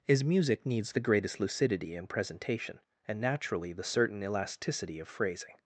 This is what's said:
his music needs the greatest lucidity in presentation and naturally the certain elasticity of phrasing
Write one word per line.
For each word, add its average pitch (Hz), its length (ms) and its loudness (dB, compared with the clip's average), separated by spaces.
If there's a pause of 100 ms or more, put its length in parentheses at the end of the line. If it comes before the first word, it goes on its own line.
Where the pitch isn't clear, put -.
his 139 200 4
music 151 420 4
needs 117 260 0
the - 80 0
greatest 107 400 2
lucidity 92 560 0
in 87 120 -8
presentation - 720 -4 (280)
and 107 140 -4
naturally 104 520 -2
the 92 100 -8
certain 107 400 2
elasticity 98 760 -4
of 80 80 -10
phrasing - 480 -4 (100)